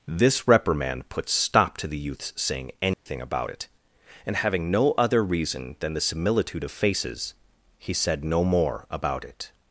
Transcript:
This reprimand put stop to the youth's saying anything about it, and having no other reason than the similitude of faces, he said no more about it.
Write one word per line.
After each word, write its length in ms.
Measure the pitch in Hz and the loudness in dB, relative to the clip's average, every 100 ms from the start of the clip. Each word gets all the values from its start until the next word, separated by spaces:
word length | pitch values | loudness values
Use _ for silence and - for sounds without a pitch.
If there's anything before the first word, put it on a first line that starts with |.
| - | -6
This 400 | 85 127 - - | 4 4 4 6
reprimand 640 | 113 - 73 67 65 - | 6 6 0 0 -6 -6
put 200 | - - | -8 -4
stop 480 | - - 107 90 - | -2 4 4 4 -2
to 100 | 78 | -8
the 100 | 73 | -6
youth's 360 | 71 67 - | -6 -8 -10
saying 360 | - - 67 64 - | -8 -6 -6 -8 -4
anything 400 | 95 92 - 67 | -2 -2 -6 -10
about 300 | 62 64 58 | -6 -6 -6
it, 180 | - - _ _ _ - - | -10 -16 _ _ _ -20 -12
and 120 | - - | -6 -2
having 340 | 110 95 85 | 0 0 0
no 240 | 98 139 - | 2 2 2
other 260 | 117 120 | 2 2
reason 520 | 98 85 80 65 64 65 | 2 0 -2 -6 -10 -8
than 120 | 78 | -6
the 80 | 78 | -2
similitude 640 | - 80 92 113 95 85 | -4 0 2 2 0 -6
of 80 | 71 | -8
faces, 640 | - 107 95 69 57 - - _ _ _ _ | 0 0 0 -6 -8 -12 -14 _ _ _ _
he 140 | - | -6
said 300 | 90 - 78 | -2 0 -2
no 200 | 78 82 | 0 2
more 420 | 90 90 76 57 - | 4 2 2 -2 -8
about 320 | 78 73 65 | -4 -4 -4
it. 280 | 62 - - _ _ | -8 -14 -16 _ _